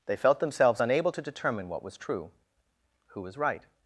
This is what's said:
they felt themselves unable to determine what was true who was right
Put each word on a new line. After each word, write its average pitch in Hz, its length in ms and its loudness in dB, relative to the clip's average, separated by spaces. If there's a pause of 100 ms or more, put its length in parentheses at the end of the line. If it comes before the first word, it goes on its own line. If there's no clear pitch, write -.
they 101 100 0
felt 135 240 4
themselves 131 420 2
unable 139 320 2
to 160 100 -8
determine 123 480 -4
what 85 140 -6
was 95 140 -12
true 90 340 -6 (760)
who 101 140 -12
was 95 140 -12
right 139 300 -4 (180)